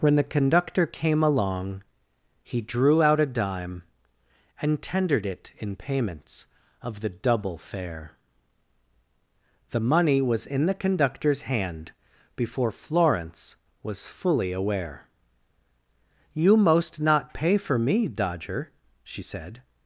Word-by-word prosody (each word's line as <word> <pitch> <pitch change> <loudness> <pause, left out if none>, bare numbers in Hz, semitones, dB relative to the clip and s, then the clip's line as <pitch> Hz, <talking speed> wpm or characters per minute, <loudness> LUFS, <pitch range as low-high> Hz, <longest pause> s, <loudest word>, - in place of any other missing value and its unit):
When 150 -2 +5
the 145 - +4
conductor 160 +5 +2
came 155 +1 0
along, 95 -10 0 0.6
he 120 - -4
drew 130 +8 +4
out 150 0 +5
a 155 - +4
dime, 95 -8 -4 0.8
and 150 0 0
tendered 160 - 0
it 95 - -9
in 100 -2 -6
payments 100 - -5 0.3
of 110 -4 -8
the 110 - -2
double 105 -2 -1
fare. 80 -3 -10 1.5
The 120 - -1
money 145 +2 +4
was 120 -4 0
in 140 +3 0
the 195 - +2
conductor's 150 -7 +1
hand 95 -11 -4 0.5
before 120 0 -1
Florence 145 - 0 0.3
was 105 -2 -5
fully 135 - -1
aware. 95 -5 -4 1.2
"You 180 +7 +6
most 170 -6 +4
not 150 -1 +3
pay 170 +7 +2
for 175 -11 -1
me, 145 - +2
Dodger," 90 - -4 0.3
she - - -9
said. 120 +3 -8
130 Hz, 120 wpm, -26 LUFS, 100-155 Hz, 1.5 s, You